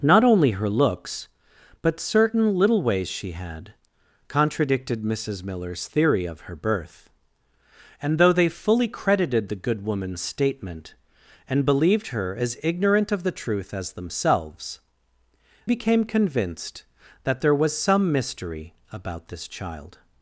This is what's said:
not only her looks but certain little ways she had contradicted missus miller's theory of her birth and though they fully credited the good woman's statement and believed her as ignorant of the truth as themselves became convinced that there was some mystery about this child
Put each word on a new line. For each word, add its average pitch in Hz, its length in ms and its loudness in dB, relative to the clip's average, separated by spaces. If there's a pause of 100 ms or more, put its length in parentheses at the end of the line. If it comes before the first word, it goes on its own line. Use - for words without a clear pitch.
not 170 220 6
only 196 280 6
her 101 180 -2
looks 107 580 0 (560)
but 165 160 0
certain 220 560 2
little 202 260 4
ways 98 260 0
she - 240 -8
had 82 420 -10 (540)
contradicted 135 760 0
missus 107 400 -4
miller's 90 440 -8
theory 139 380 2
of 85 160 -10
her 87 140 -12
birth 92 540 -4 (920)
and 151 160 0
though 180 160 6
they 175 160 4
fully 233 380 0
credited 165 640 0
the 104 60 -4
good 101 300 -4
woman's 95 360 -4
statement 98 720 -4 (520)
and 135 180 0
believed 160 420 2
her 98 280 -4
as 120 280 -4
ignorant 202 480 0
of 196 100 -4
the 175 100 -2
truth 101 420 -6
as 95 180 -6
themselves 90 880 -2 (840)
became 226 400 2
convinced 135 800 -2 (400)
that 131 180 -2
there 147 140 4
was 151 240 0
some 196 320 2
mystery 85 640 -4 (180)
about 90 360 -10
this - 180 -12
child 82 520 -12 (240)